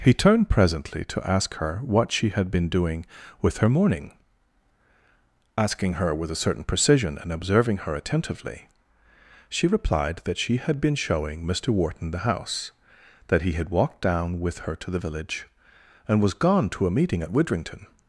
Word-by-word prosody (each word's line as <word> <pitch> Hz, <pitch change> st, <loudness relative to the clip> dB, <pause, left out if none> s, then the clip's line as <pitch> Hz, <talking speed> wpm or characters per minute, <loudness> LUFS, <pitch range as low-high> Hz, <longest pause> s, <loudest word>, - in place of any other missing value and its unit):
He 125 Hz, -3 st, +8 dB
turned 210 Hz, -, +6 dB
presently 85 Hz, -, +2 dB
to -, -, -5 dB
ask 95 Hz, +2 st, +1 dB
her 80 Hz, +4 st, -4 dB
what 115 Hz, -3 st, +2 dB
she 110 Hz, -, +2 dB
had 100 Hz, -2 st, -1 dB
been 90 Hz, -3 st, 0 dB
doing 80 Hz, -2 st, -1 dB, 0.4 s
with -, -, +1 dB
her 110 Hz, -, +4 dB
morning 180 Hz, -, +2 dB, 1.4 s
asking 105 Hz, -4 st, 0 dB
her 75 Hz, -2 st, 0 dB
with 80 Hz, +1 st, -5 dB
a 80 Hz, -, -3 dB
certain -, -, -1 dB
precision, 95 Hz, -, +4 dB
and 85 Hz, -, -8 dB
observing 100 Hz, +6 st, +2 dB
her 80 Hz, -, -5 dB
attentively. 155 Hz, -, -5 dB, 0.8 s
She -, -, +2 dB
replied -, -, 0 dB
that -, -, -3 dB
she 120 Hz, +1 st, +1 dB
had 140 Hz, +1 st, -2 dB
been 150 Hz, -1 st, +2 dB
showing 80 Hz, -, -2 dB
Mister 90 Hz, +7 st, -2 dB
Wharton 85 Hz, -5 st, -1 dB
the 90 Hz, -, -6 dB
house, -, -, -2 dB, 0.6 s
that -, -, +3 dB
he 90 Hz, -2 st, -1 dB
had 85 Hz, 0 st, -4 dB
walked -, -, 0 dB
down 85 Hz, -1 st, -1 dB
with 85 Hz, -1 st, -4 dB
her 80 Hz, -, -6 dB
to 90 Hz, -, -10 dB
the 90 Hz, -, -2 dB
village, 80 Hz, -2 st, -7 dB, 0.6 s
and 105 Hz, -1 st, +4 dB
was 100 Hz, -2 st, +3 dB
gone 185 Hz, +2 st, +3 dB
to 95 Hz, -, -1 dB
a 90 Hz, -, 0 dB
meeting 140 Hz, -, +1 dB
at 80 Hz, -, -7 dB
Widrington. 130 Hz, -, -1 dB
90 Hz, 175 wpm, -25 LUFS, 85-120 Hz, 1.4 s, He